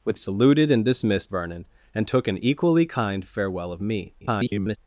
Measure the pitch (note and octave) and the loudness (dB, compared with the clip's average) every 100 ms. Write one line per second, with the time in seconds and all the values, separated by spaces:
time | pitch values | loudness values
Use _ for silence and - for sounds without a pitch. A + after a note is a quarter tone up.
0 | - G#2 - G2 C3 C#3+ D3+ B2 A2 B2+ | -4 -4 -4 4 4 6 4 4 2 0
1 | A2 G2 - F#2+ E2+ F2 E2+ _ _ A2 | 2 0 -2 -6 -6 -10 -14 _ _ -6
2 | A2 B2+ A#2+ F#2+ A#2+ D3 F3 E3 E3 - | 0 0 0 -2 -2 2 2 2 2 -2
3 | G#2 G2 F#2 - G2 F#2 F2 F2 G#2 G#2+ | -2 -4 -6 -4 -4 -4 -6 -6 -4 -4
4 | F#2 _ - G#2+ A#2+ G2+ G2 G#2 | -6 _ -4 -2 -2 -2 -4 -4